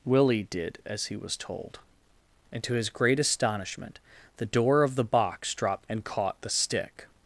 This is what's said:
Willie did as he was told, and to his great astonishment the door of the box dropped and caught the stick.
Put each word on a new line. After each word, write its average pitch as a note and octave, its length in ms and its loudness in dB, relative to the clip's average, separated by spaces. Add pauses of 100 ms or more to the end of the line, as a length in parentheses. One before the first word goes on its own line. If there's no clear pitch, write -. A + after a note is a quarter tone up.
Willie B2+ 400 4
did F2 420 -6
as G#2+ 200 -6
he G2+ 100 -8
was F#2 220 -8
told, - 420 -10 (720)
and A#2 120 -6
to B2 100 -2
his A2+ 160 0
great B2+ 300 2
astonishment - 800 -2 (380)
the A#2 80 -4
door B2 380 4
of C3+ 120 0
the C3 80 0
box G#2+ 500 0
dropped G2 360 -2
and A2 140 -4
caught - 380 -4
the - 80 -8
stick. - 580 -4 (180)